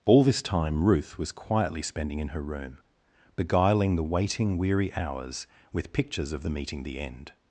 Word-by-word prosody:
All 135 +2 +10
this 135 -5 +4
time 80 -4 0
Ruth 95 -8 +3
was - - -3
quietly 105 -8 -1
spending 75 -2 -4
in 75 -1 -4
her 75 +1 -6
room, 70 -3 -8 0.6
beguiling 95 +1 +4
the 80 - 0
waiting, 95 +4 0
weary 95 +1 +1
hours, 65 -7 -5 0.3
with - - -5
pictures - - -2
of - - -5
the - - -4
meeting 70 -1 -5
the 65 0 -8
end. 65 -3 -10
80 Hz, 175 wpm, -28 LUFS, 75-95 Hz, 0.6 s, All